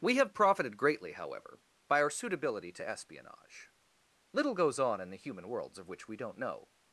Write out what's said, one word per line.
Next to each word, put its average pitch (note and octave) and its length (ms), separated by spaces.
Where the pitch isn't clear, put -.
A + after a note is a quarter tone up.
We A#3 140
have C4+ 180
profited F#3 440
greatly, A#2+ 340
however, D2 480
by D3 140
our D3 80
suitability C3+ 640
to - 160
espionage; - 800
little C#4 220
goes D#3+ 240
on A2+ 220
in F#2 100
the G2 60
human G2 320
worlds G2 280
of F2+ 120
which - 180
we A2 80
don't G#2 240
know. F#2+ 300